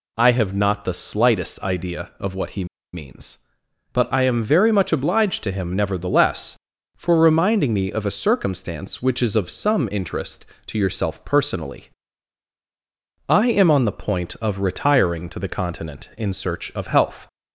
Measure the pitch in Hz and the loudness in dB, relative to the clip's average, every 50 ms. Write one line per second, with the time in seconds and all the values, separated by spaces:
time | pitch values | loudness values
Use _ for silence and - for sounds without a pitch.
0 | _ _ _ - 117 123 120 127 110 92 95 98 104 101 104 104 - 92 87 - | _ _ _ 2 4 4 4 4 0 0 2 2 2 2 0 0 -2 -4 -4 -4
1 | - - - 104 113 127 113 95 82 - - - - 98 95 87 85 90 85 76 | -6 -4 0 2 4 4 4 2 -2 -6 -6 -6 -4 -4 -2 -2 -4 -6 -6 -6
2 | 80 - _ _ 104 98 90 95 90 - - 98 92 90 _ _ _ _ - 85 | -8 -10 _ _ -8 -6 -4 -4 -6 -4 -4 -6 -6 -6 _ _ _ _ -12 -12
3 | 73 65 - - - - - _ _ _ _ _ _ _ _ _ _ _ _ 131 | -12 -12 -12 -12 -12 -12 -12 _ _ _ _ _ _ _ _ _ _ _ _ -2
4 | 123 - - 131 131 127 120 117 113 107 143 175 208 226 220 202 190 - 175 139 | 0 0 0 0 2 2 2 0 2 2 2 4 4 4 4 2 2 2 0 0
5 | 123 156 196 220 220 196 - - - 104 90 95 90 85 90 98 104 95 98 87 | 0 0 2 2 0 0 -2 -4 -4 -4 -2 -2 -2 -2 0 0 0 0 -2 -4
6 | 85 90 107 165 151 82 - - - - - _ _ _ _ _ _ _ _ _ | -2 0 2 2 2 2 0 -4 -6 -6 -10 _ _ _ _ _ _ _ _ _
7 | - - 170 160 160 160 156 160 170 202 226 208 160 120 110 101 95 95 - 104 | 0 2 4 6 6 6 6 4 2 2 2 2 2 2 2 0 0 0 -2 -2
8 | 98 101 - - - 202 233 - - 98 92 - - 95 82 76 87 - - - | -2 -2 -4 0 0 0 0 0 0 -4 -4 -4 -4 -6 -6 -6 -8 -10 -10 -2
9 | 123 131 123 - 123 110 98 113 90 - - - - 214 220 196 135 95 - 101 | -2 -2 0 0 -2 2 2 0 0 0 -6 -2 0 0 0 0 0 -2 -2 -4
10 | 90 - - 73 - - - - - - - _ _ - - 110 98 92 - - | -4 -2 -4 -6 -4 -6 -8 -12 -16 -20 -20 _ _ -6 0 0 0 0 2 0
11 | 90 82 - - _ - - 147 - - - 87 78 69 62 - - _ _ _ | -2 -2 -2 -6 _ 2 2 2 2 2 -4 -4 -4 -6 -10 -12 -16 _ _ _
12 | _ _ _ _ _ _ _ _ _ _ _ _ _ _ _ _ _ _ _ _ | _ _ _ _ _ _ _ _ _ _ _ _ _ _ _ _ _ _ _ _
13 | _ _ _ _ _ - 147 185 233 247 226 202 190 170 151 139 127 104 - - | _ _ _ _ _ 2 2 4 4 4 4 4 6 6 6 4 4 2 -2 -2
14 | - - 98 90 87 - - - 113 110 95 98 98 92 - - - 147 143 131 | -2 -2 0 0 -2 -4 -6 -2 -2 -2 0 0 0 -2 -2 0 0 2 4 4
15 | 98 87 85 82 80 87 - - 90 92 - - 92 87 82 - 85 78 71 - | 4 2 0 -4 -6 -8 -6 -6 -6 -4 -4 -4 -4 -4 -4 -6 -8 -8 -8 -10
16 | - - - - 113 101 90 - - 90 85 - - - - 104 92 - - 143 | -14 -16 -8 -4 -4 -2 -2 -2 -2 -2 -4 -4 -8 -8 -8 -8 -6 0 2 2
17 | 107 - - - - _ _ _ _ _ | 2 2 -4 -18 -20 _ _ _ _ _